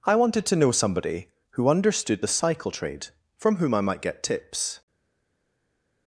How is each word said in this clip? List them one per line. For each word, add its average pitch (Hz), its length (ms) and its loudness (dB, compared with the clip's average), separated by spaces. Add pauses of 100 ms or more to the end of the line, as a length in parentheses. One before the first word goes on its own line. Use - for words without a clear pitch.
I 202 120 4
wanted 226 320 2
to 196 80 2
know 147 160 6
somebody 87 560 -2 (240)
who 127 180 2
understood 190 540 0
the 104 80 -2
cycle - 420 -2
trade, 73 380 -8 (280)
from 214 200 0
whom 160 180 0
I 104 80 2
might 95 220 -2
get 85 200 -6
tips. - 580 -6 (1300)